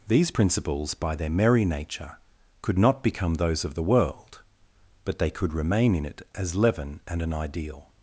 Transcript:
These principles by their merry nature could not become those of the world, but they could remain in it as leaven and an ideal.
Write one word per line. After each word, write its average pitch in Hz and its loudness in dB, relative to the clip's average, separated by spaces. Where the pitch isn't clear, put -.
These 147 4
principles 78 0
by 80 -2
their 78 -4
merry 107 4
nature 76 -6
could 92 0
not 131 4
become 90 0
those 82 0
of 69 -8
the 85 -4
world, 92 0
but - -4
they 78 0
could 82 -4
remain 95 2
in 76 -2
it - -12
as 90 -4
leaven 92 0
and 85 -4
an 82 -2
ideal. 76 -6